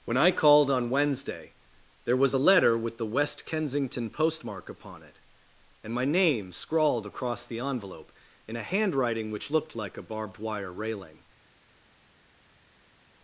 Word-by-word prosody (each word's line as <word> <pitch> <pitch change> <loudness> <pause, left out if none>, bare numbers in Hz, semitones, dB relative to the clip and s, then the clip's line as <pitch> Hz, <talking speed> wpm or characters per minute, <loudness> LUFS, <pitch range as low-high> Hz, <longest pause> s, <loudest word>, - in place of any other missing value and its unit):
When 115 - -2
I 170 +7 +6
called 150 -4 +6
on 125 -3 0
Wednesday 140 +1 -1 0.5
there 125 - +2
was 135 +1 +4
a 135 +3 +2
letter 165 -12 +6
with 115 0 -5
the 115 - -3
West 145 +7 0
Kensington 140 -6 -2
postmark 155 - -2
upon - - -14
it, - - -22 0.6
and 110 - -8
my 125 +2 -1
name 145 - +2
scrawled 150 - +1
across 120 +3 -3
the 115 0 -7
envelope 115 - -6 0.3
in 115 - -7
a 115 - -5
handwriting 130 - 0
which 110 +7 -4
looked 155 -3 -1
like 105 -3 -7
a - - -7
barbed 110 -3 -8
wire 105 -3 -5
railing. 95 -6 -8
125 Hz, 150 wpm, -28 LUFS, 110-145 Hz, 0.6 s, I